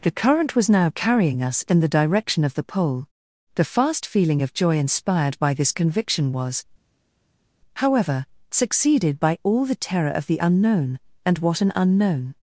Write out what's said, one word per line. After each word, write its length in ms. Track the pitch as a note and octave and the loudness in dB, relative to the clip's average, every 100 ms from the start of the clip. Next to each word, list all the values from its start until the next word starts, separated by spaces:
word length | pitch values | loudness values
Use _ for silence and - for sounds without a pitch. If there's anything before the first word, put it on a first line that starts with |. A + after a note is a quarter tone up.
The 80 | F3 | -2
current 460 | - A#3 D#4 D#4 | 0 2 2 2
was 120 | B3 G#3+ | 0 2
now 220 | G3+ E3+ | 2 2
carrying 540 | - A3 A#3+ E3 B2+ | 0 -2 2 0 0
us 180 | B2+ B2+ | -2 -4
in 160 | - F3 | 2 2
the 80 | D#3+ | 4
direction 560 | D#3 D3+ G3+ - - | 2 2 0 0 -2
of 120 | D3 | 0
the 80 | - | -2
pole! 420 | - G3 E3 B2+ C#3 _ _ _ _ | -6 -4 -2 -4 -8 _ _ _ _
The 100 | - | -4
fast 400 | D#3+ - C#4+ D#4+ | -2 0 0 -2
feeling 380 | - G#3 E3 D3 | -2 0 0 0
of 100 | C3+ | -2
joy 280 | - F3 D#3 | -2 0 0
inspired 580 | C#3 - - F3+ C#3+ - | 0 -2 -2 0 0 0
by 160 | D3 | -2
this 180 | C#3+ C#3+ | 0 -2
conviction 600 | - E3 F3 - - C#3 | 0 -2 -2 -4 -2 -2
was, 320 | B2+ B2+ B2+ - - _ _ _ _ _ _ _ _ _ | -2 -6 -8 -10 -20 _ _ _ _ _ _ _ _ _
however, 500 | - C4+ C4 E3+ C3 C3+ - - | -4 0 2 0 -4 -6 -16 -6
succeeded 680 | - A#3+ - D4 D4 F3 C#3+ | -2 0 0 2 2 2 0
by 180 | D#3+ E3 | -2 0
all 220 | G3 A#3 C4+ | 0 0 0
the 100 | C4 | -4
terror 340 | - F#3 D3 | -4 -2 0
of 180 | - D#3 | -2 -2
the 100 | D#3+ | 0
unknown! 600 | F3 F3+ A3 G#3 C3 C3 - - | 2 2 2 2 0 -6 -12 -6
and 140 | F3+ E3+ | -2 0
what 220 | E3 E3 | 0 0
an 120 | G3 | 0
unknown! 600 | F#3+ F#3 G3 G3+ C#3+ B2+ - _ | 2 2 2 2 0 -4 -12 _